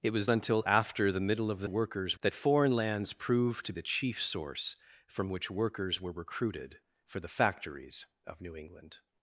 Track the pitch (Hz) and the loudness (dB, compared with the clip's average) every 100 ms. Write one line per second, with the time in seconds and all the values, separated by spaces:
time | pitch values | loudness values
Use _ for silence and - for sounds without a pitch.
0 | 113 110 104 113 - 110 98 104 107 - | 2 2 4 4 4 2 6 4 4 2
1 | 101 92 95 110 110 95 98 98 110 98 | 2 2 0 0 0 -2 -2 -2 -2 -4
2 | 92 - 101 - 147 147 139 117 110 104 | -4 0 -2 2 4 6 6 4 2 0
3 | 101 - - 120 120 117 - 85 - - | -2 -6 0 2 2 -2 -8 -8 -4 -2
4 | 131 - - 92 73 64 - - _ - | -2 -2 -4 -2 -6 -6 -8 -8 _ -20
5 | _ - 95 92 - 95 113 - 95 90 | _ -4 -2 -2 -4 -2 -2 -2 -4 -4
6 | 92 85 85 - 113 80 65 - _ _ | -4 -8 -8 -2 -2 -4 -10 -16 _ _
7 | _ 101 82 - 110 - - 69 65 - | _ -10 -8 2 2 2 -10 -12 -10 -10
8 | - _ - 78 87 80 78 82 78 - | -10 _ -16 -12 -12 -12 -14 -18 -20 -20
9 | _ _ | _ _